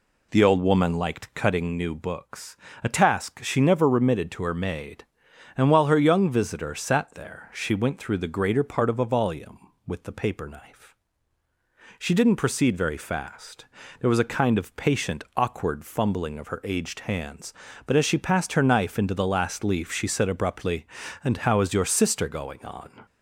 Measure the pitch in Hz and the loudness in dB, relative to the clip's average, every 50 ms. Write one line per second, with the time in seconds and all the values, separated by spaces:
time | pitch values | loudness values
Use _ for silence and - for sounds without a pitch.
0 | _ _ _ _ _ _ - 107 104 98 95 92 90 95 98 92 90 87 85 85 | _ _ _ _ _ _ 4 6 6 8 6 4 4 4 4 4 4 2 0 -2
1 | 87 80 78 - - - _ - - 107 92 87 85 87 85 85 87 85 80 78 | -4 -4 -6 -8 -16 -14 _ 0 0 0 2 2 -2 -2 -4 -4 -4 -4 -6 -6
2 | - 90 87 - - _ - - - - - _ - - - - - 123 - 160 | -6 -6 -6 -6 -10 _ -18 -18 -18 -18 -20 _ -20 -20 -16 -6 -6 -4 2 4
3 | 202 170 113 90 - - _ - - - - 131 135 160 190 160 165 143 127 120 | 4 4 4 0 -6 -12 _ -12 -10 -2 2 4 4 4 4 4 4 4 4 4
4 | 123 127 127 98 85 - - - 90 87 85 85 95 95 82 73 73 71 73 - | 4 4 2 0 -2 -6 -6 -4 -4 -4 -2 -2 -4 -4 -4 -6 -10 -12 -16 -20
5 | - _ _ _ _ _ _ - - - - - 131 139 156 156 151 143 156 151 | -20 _ _ _ _ _ _ -20 -20 -10 -2 2 4 6 6 6 6 4 4 4
6 | 147 156 170 190 202 165 123 117 101 82 - - 80 73 76 - - - 127 147 | 6 4 4 4 2 2 2 0 0 0 -4 -8 -8 -8 -8 -10 -2 -2 -2 -2
7 | - _ _ - - - 90 - - - - - - - 110 98 117 131 139 - | -2 _ _ -18 -16 -16 -16 -18 -20 -18 -12 -10 -2 -2 0 0 0 -2 -2 -6
8 | - - 107 92 90 82 80 95 98 95 110 135 143 - - - 117 117 117 120 | -4 -4 -2 -2 -2 -4 -2 -2 0 2 2 0 0 0 -2 -2 0 0 0 -2
9 | 127 113 127 120 110 92 82 - - - - _ _ _ _ _ _ - 90 - | -2 0 0 0 0 -2 -4 -8 -12 -18 -20 _ _ _ _ _ _ -10 -10 -8
10 | _ - 95 - - 110 90 - 76 73 73 - - - _ _ - - _ _ | _ -14 -10 -4 -4 -4 -4 -4 -10 -12 -14 -18 -20 -20 _ _ -20 -20 _ _
11 | _ _ _ _ _ _ _ _ _ _ _ _ _ _ _ _ - - - _ | _ _ _ _ _ _ _ _ _ _ _ _ _ _ _ _ -20 -20 -18 _
12 | - - 175 185 240 240 196 - - 131 - - 147 127 98 85 92 80 76 71 | -2 0 2 4 6 4 4 4 0 -2 0 2 2 2 2 2 -2 -2 -2 -6
13 | - - 85 76 67 - - - - - - - - _ _ - - - - _ | -8 -6 -6 -6 -6 -10 -16 -18 -20 -20 -20 -20 -20 _ _ -20 -20 -20 -12 _
14 | - 127 117 113 113 - - - 139 123 113 101 92 - _ - - 147 139 - | 0 2 2 2 0 0 0 0 2 4 4 2 0 -4 _ -4 -2 0 0 0
15 | - - 82 73 - _ _ - 123 120 _ - - 85 73 73 76 - - - | -2 -6 -6 -8 -10 _ _ -2 -2 -2 _ -4 -4 -4 -4 -4 -10 -8 -4 -2
16 | 110 104 95 92 85 76 73 73 71 - 87 82 - 101 95 90 82 - - - | 0 0 0 -2 -4 -6 -8 -10 -10 -10 -12 -10 -6 -4 -4 -4 -4 -6 -12 -10
17 | - - 104 90 78 73 73 73 - - _ - - - - - - - 131 151 | -6 -6 -4 -4 -6 -10 -12 -16 -18 -18 _ -18 -20 -20 -20 -18 -4 2 2 2
18 | 151 - - 131 - - 185 185 165 - - 156 139 131 127 110 95 85 - - | 2 2 -2 -2 0 0 0 0 0 0 0 2 4 4 4 2 2 0 -2 -2
19 | 104 92 98 92 95 95 98 92 90 85 - - - 101 98 85 80 - - - | -2 0 0 -2 0 0 0 0 -2 -2 -4 -4 -2 0 0 0 -2 -6 -6 -4
20 | - - - - 110 95 92 - 98 90 - - - 92 87 80 - _ - - | -4 -4 -2 0 0 -2 0 -2 -2 -4 -4 -4 -4 -4 -4 -4 -6 _ -18 -16
21 | - - - - - 139 113 - - 127 110 104 98 92 104 98 90 - - - | -14 -14 -16 -6 -4 -4 -4 0 0 2 2 2 2 2 2 0 0 0 2 2
22 | 113 - - - 98 71 73 78 71 67 69 - - - - - - - _ - | 2 0 0 -4 -4 -6 -6 -10 -10 -10 -14 -14 -16 -16 -14 -14 -18 -18 _ -20
23 | - _ _ _ | -20 _ _ _